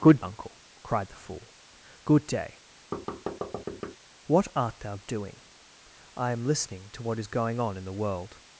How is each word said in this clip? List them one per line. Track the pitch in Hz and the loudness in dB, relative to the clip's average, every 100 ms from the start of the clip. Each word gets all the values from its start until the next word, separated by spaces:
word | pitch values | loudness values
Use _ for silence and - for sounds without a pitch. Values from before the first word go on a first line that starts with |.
"Good | 160 143 | 10 10
uncle!" | 92 107 - - - - | 4 -12 -16 -18 -20 -20
cried | - 113 98 | -4 -2 -2
the | - | -12
fool. | - 85 - - - - - - | -14 -14 -14 -20 -20 -20 -20 -10
"Good | - 151 - | 4 4 4
day!" | 110 78 - - - - - - - - - - - - - - - - - | -4 -4 -12 -20 -20 -10 -8 -8 -8 -10 -8 -8 -8 -10 -10 -12 -14 -20 -18
"What | - 165 - 147 | 2 4 4 -2
art | 117 - | -2 -4
thou | 107 101 - | -10 -10 -6
doing?" | 110 98 - - - - - - - - - | -6 -6 -14 -20 -20 -20 -20 -20 -20 -16 -4
"I | 123 | -2
am | 117 | 0
listening | 123 151 - 92 98 | 0 0 -2 -10 -14
to | - | -8
what | 117 113 | -4 -4
is | 104 | -2
going | 123 113 117 | 0 0 0
on | 113 95 | -2 -2
in | |
the | 92 | -6
world." | 98 107 92 92 - - | -2 -2 -2 -6 -16 -20